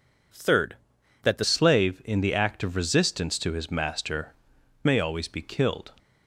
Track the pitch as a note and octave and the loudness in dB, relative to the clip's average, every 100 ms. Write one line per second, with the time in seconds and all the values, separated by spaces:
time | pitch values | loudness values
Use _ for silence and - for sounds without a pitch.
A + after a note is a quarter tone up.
0 | _ _ _ - - B2+ C#2 - _ _ | _ _ _ -4 2 2 2 -10 _ _
1 | _ _ - G2+ G#2+ - E3 B2 F#2+ F#2 | _ _ -2 0 -2 2 4 6 2 -2
2 | - G#2 F#2+ G2+ G#2+ - F#2+ F#2 E2+ D3+ | -2 0 2 2 0 -2 -4 -2 0 2
3 | F3 - E2 - F2+ E2 D#2+ E2 D#2 D2+ | 0 -2 -4 -4 -4 -4 -4 -4 -4 -6
4 | - D#2 - _ _ _ _ _ C#3+ B2+ | -6 -6 -8 _ _ _ _ _ 0 2
5 | D#2+ E2 E2 - - - B2+ - - - | 0 -4 -6 -10 -8 0 0 -2 -14 -20
6 | _ _ | _ _